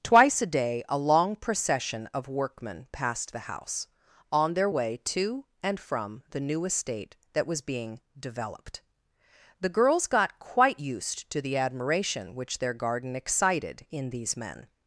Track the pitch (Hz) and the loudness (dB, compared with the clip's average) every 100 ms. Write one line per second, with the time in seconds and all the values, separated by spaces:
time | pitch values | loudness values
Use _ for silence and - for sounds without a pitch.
0 | - 233 277 - 196 147 120 120 - 143 | 10 10 10 4 0 0 0 -2 -2 0
1 | 143 156 185 214 - 208 - 135 - 113 | 6 6 6 -2 -2 -2 0 0 0 -8
2 | 113 139 127 135 135 - 117 87 127 - | -6 -6 -4 -4 -4 -6 -10 -10 -12 -4
3 | 127 117 - 117 - - - - - _ | -2 -2 -8 -10 -8 -10 -8 -8 -10 _
4 | _ _ _ 151 156 170 202 156 117 117 | _ _ _ 2 2 2 2 2 -2 -4
5 | - 185 202 262 - _ 190 196 - 123 | -4 -2 -2 -4 -12 _ -4 -4 -4 -4
6 | 104 110 _ 139 139 156 180 - - 110 | -4 -10 _ -6 -2 -2 -2 -4 -4 -8
7 | - - _ 151 156 160 143 127 113 110 | -8 -16 _ -2 -2 -4 -4 -6 -6 -12
8 | _ 139 131 117 110 - - - _ _ | _ -12 -10 -8 -8 -10 -16 -18 _ _
9 | _ _ _ _ - _ 185 190 254 339 | _ _ _ _ -20 _ -2 4 4 4
10 | - 240 190 - - - 262 - 143 113 | 2 2 2 -4 -4 4 4 4 -6 -4
11 | - - - 151 135 135 131 127 127 170 | -6 -8 -6 -4 0 0 0 -2 0 0
12 | 196 123 92 123 127 - 127 117 117 120 | 0 -6 -8 -8 -8 -4 -4 -2 -2 -2
13 | 127 127 - - 190 180 87 - - 156 | -4 -8 -4 0 2 2 -4 -12 -10 -8
14 | 131 120 110 - 107 58 - _ | -6 -6 -6 -6 -8 -12 -18 _